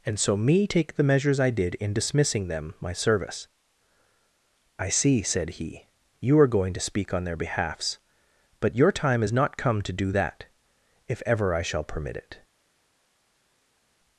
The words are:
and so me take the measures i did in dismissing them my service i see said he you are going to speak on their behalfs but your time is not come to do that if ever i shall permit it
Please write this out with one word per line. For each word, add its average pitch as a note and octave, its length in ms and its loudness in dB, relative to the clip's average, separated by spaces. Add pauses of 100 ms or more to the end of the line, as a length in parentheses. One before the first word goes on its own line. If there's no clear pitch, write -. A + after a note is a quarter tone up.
and G#2+ 140 -2
so G#2+ 160 2
me D#3 320 4
take F3 320 0
the D3+ 80 2
measures C3+ 360 2
i B2+ 100 2
did F#2+ 260 0
in G#2 160 -4
dismissing A2 560 0
them D#2+ 320 -6
my F2 120 -6
service - 560 0 (1300)
i F#2 100 -4
see B2+ 340 2
said E2+ 260 -2
he - 380 -12 (320)
you C3+ 180 4
are D3+ 80 10
going F#2+ 260 2
to F#2+ 80 -6
speak - 320 -4
on F2+ 120 -2
their F2 120 -4
behalfs - 640 -6 (640)
but G#2+ 160 0
your D#3 160 4
time B2 320 0
is G#2 100 0
not C3 240 0
come A2 240 0
to F#2+ 140 -6
do F#2+ 180 -2
that F#2 360 -2 (600)
if - 180 -6
ever G#2 300 0
i E2+ 80 0
shall D2+ 220 -4
permit B1 320 -8
it - 220 -14 (1800)